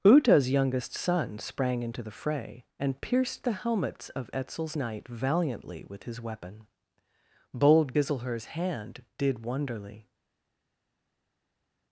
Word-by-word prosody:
Uta's 205 - +9
youngest 130 -2 +1
son 175 -11 0
sprang 125 +1 -2
into 120 +1 -5
the 110 - -9
fray, 125 0 -5
and 135 -1 -2
pierced 255 +1 0
the 245 - +2
helmets 210 - -2
of 130 -5 -7
Etzel's 155 +5 -4
knight 120 -7 -4
valiantly 125 - -2
with 100 0 -12
his 120 0 -7
weapon. 110 -2 -10 0.9
Bold 145 +1 +6
Giselher's 125 -6 -1
hand 160 - -5
did 135 -5 0
wonderly. 115 -5 -5
130 Hz, 115 wpm, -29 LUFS, 115-150 Hz, 0.9 s, Uta's